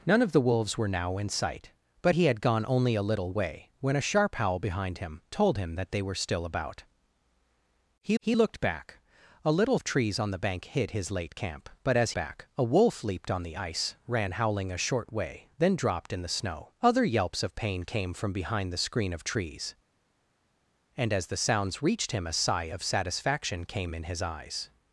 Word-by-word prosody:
None 220 +4 +7
of 230 - 0
the 155 - +7
wolves 115 -5 +2
were 115 - +1
now 90 0 -2
in 100 0 -3
sight, - - -2 0.3
but 175 -1 +5
he 175 +1 +5
had 120 -9 +4
gone 110 -2 +3
only 125 -2 +4
a 100 - +1
little 100 -4 -1
way, 95 -2 -3
when 135 +1 +2
a - - +2
sharp 205 +6 +3
howl 90 -4 +1
behind 95 -4 -3
him, 80 -4 -9
told 205 -4 +3
him 85 -4 -4
that 95 +1 -6
they 100 - -1
were 95 0 -4
still 85 0 -1
about. 85 - -6 1.2
He 210 +2 +2
he 220 +2 +1
looked 230 -3 +3
back. - - -3 0.4
A 155 - +4
little 220 +7 +4
of - - 0
trees 110 -9 +1
on 105 -1 0
the 95 - -4
bank 95 -4 -3
hid - - -2
his 105 -5 -3
late 85 -5 -5
camp, - - -8
but 130 -2 +3
as 120 -2 +4
back, - - -6
a - - +3
wolf 190 - +5
leaped 95 -6 -4
on 90 -1 -1
the 85 -1 -9
ice, 85 -5 -2
ran 110 -6 0
howling 105 -3 0
a 90 - -6
short 80 - 0
way, - - -6
then 175 +4 +5
dropped 140 -9 -1
in 95 -3 -4
the 85 - -8
snow. - - -3
Other 245 +2 +6
yelps 100 - +1
of 105 -5 -4
pain 95 -5 -3
came 90 0 -3
from 105 +1 -3
behind 95 -1 -3
the 90 - -6
screen 105 -8 0
of 85 - -8
trees, - - -3 1.2
and - - +1
as - - -1
the - - -5
sounds 100 +2 +1
reached 195 +10 +2
him 90 - -2
a 80 - -5
sigh 85 - +3
of 80 - -8
satisfaction 85 0 0
came 90 -4 -5
in 80 0 -8
his 90 +1 -5
eyes. 80 -4 -5
100 Hz, 210 wpm, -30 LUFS, 90-125 Hz, 1.2 s, None